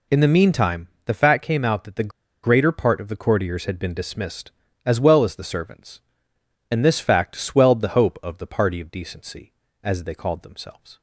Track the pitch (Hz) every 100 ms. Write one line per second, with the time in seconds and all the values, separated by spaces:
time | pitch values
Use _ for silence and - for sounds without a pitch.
0 | _ 143 147 165 196 165 95 87 87 _
1 | - 117 147 135 - 151 120 107 - 104
2 | 107 - _ _ 120 120 151 - 123 107
3 | 104 107 - 107 92 87 - 92 95 87
4 | - - 95 - - _ _ _ 127 117
5 | 143 156 107 - 87 87 82 - - -
6 | _ _ _ _ _ _ _ 113 147 160
7 | - 92 87 - - 139 127 120 107 123
8 | 104 - 87 82 92 - 101 87 82 95
9 | 87 - - - - _ _ _ 104 92
10 | 85 78 92 82 - - - _ _ -